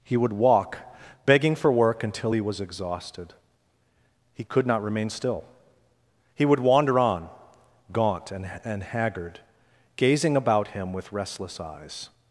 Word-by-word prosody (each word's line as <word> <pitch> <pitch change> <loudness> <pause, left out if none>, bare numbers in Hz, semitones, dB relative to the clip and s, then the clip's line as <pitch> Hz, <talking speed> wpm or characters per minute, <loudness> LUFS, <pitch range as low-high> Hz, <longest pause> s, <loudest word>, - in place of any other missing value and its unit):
He 125 -1 -1
would 120 -2 +1
walk, 120 +5 +3 0.5
begging 145 +3 +6
for - - +3
work, 115 -2 +2
until 110 +1 -3
he 115 - +1
was 105 -1 -4
exhausted; 90 -2 -9 1.0
he 120 - -10
could 130 +4 0
not 115 -3 +1
remain 110 +1 -3
still, - - -4 0.9
he 145 - +2
would 145 -1 +5
wander 130 +1 +5
on, 90 -10 +1 0.6
gaunt 105 -7 -1
and 95 0 -11
and 105 -3 -7
haggard, 95 -5 -5 0.6
gazing 145 +3 +3
about 110 -5 +2
him 95 -3 -8
with 95 -1 -10
restless 100 -1 -8
eyes. - - -12
110 Hz, 140 wpm, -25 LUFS, 100-125 Hz, 1.0 s, begging